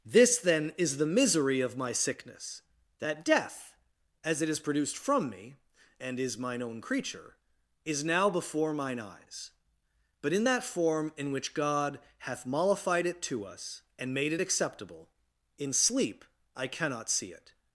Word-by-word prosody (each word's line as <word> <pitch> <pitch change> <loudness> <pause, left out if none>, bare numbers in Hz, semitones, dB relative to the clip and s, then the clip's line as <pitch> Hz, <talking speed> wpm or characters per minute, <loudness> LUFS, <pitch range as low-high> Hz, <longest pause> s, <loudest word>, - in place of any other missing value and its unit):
This 240 +3 +8
then 160 -7 +2
is 170 -6 +1
the 155 - +2
misery 155 - +4
of 125 0 -3
my 130 -2 -3
sickness, 115 - -3 0.4
that 155 0 -4
death, 315 0 +1 0.5
as 160 0 0
it 165 - +1
is 155 -1 0
produced 150 -2 -1
from 280 -1 +1
me 115 +5 -14 0.4
and 130 -1 -6
is 130 -4 -3
mine 125 -1 -5
own 115 -2 -8
creature, 275 - -5 0.5
is 150 -2 -2
now 180 +5 +4
before 155 -4 -1
mine 135 -4 -4
eyes, 95 -8 -13 0.7
but 145 - -1
in 205 +6 +3
that 250 -1 +3
form 160 -9 0
in 140 0 -5
which 135 - -4
God 145 -2 0 0.2
hath 125 -2 -8
mollified 175 +4 +2
it 175 0 -3
to 125 -10 -4
us, - - -11 0.2
and 130 +1 -5
made 140 +3 +1
it 165 +3 0
acceptable, 185 - -2 0.5
in 140 -1 -5
sleep 245 - +3 0.3
I - - -5
cannot - - -4
see - - +1
it. - - -22
155 Hz, 160 wpm, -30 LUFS, 130-175 Hz, 0.7 s, This